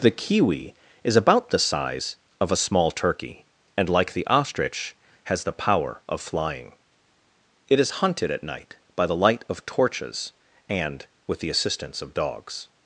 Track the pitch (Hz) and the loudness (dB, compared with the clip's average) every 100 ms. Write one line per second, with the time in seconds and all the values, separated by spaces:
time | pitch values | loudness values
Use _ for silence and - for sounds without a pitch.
0 | 113 - - 208 127 69 64 _ _ _ | 4 2 0 2 4 0 -6 _ _ _
1 | 123 113 101 226 - 92 - 76 67 64 | 2 4 6 4 2 0 0 -2 -4 -4
2 | - - _ _ 95 92 - 95 82 - | -8 -12 _ _ 0 0 2 4 2 2
3 | 90 - - - _ _ _ - 90 87 | 0 0 -8 -14 _ _ _ -2 2 2
4 | 90 92 - 135 139 - 67 - - - | 2 -4 0 0 0 -4 -4 -4 -10 -14
5 | _ _ - 92 - - - 95 67 - | _ _ -4 -4 -4 -2 2 2 2 -8
6 | - 78 - 80 78 67 60 _ _ _ | -6 -6 -4 -2 -2 -4 -12 _ _ _
7 | _ _ _ _ _ _ _ 135 131 - | _ _ _ _ _ _ _ 2 2 0
8 | 190 180 78 73 78 64 - - _ - | 0 0 -2 -2 -6 -10 -14 -20 _ -2
9 | 87 85 101 117 - - - - 127 - | 0 4 4 4 -6 -8 -4 2 2 0
10 | 62 - - _ _ _ - 98 76 69 | -10 -10 -12 _ _ _ -6 -2 -2 -6
11 | - _ - - 82 73 101 - 65 - | -16 _ -6 -4 -2 -2 -2 -4 -8 -10
12 | 71 82 73 55 - - - _ | -6 -4 -4 -4 -12 -16 -16 _